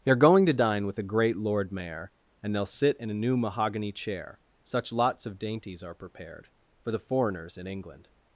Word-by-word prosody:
They're 130 0 +6
going 175 +8 +9
to 160 - +6
dine 110 -5 +2
with 100 - -7
a 110 - -3
great 115 +3 +2
Lord 105 -2 -1
Mayor 85 -4 -9 0.3
And 105 0 -3
they'll 100 -1 0
sit 140 +8 +1
in 115 -2 -7
a 105 - -4
new 125 +3 +1
mahogany 110 -2 -2
chair, 100 -3 -8 0.2
Such - - -3
lots 120 +2 +1
of 100 -4 -10
dainties 105 -4 -8
are 85 -2 -11
prepared, - - -16 0.3
For 115 - -5
the 110 - -2
foreigners 100 -11 -2
in 90 +1 -11
England. 95 -3 -12
105 Hz, 200 wpm, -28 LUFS, 95-115 Hz, 0.3 s, going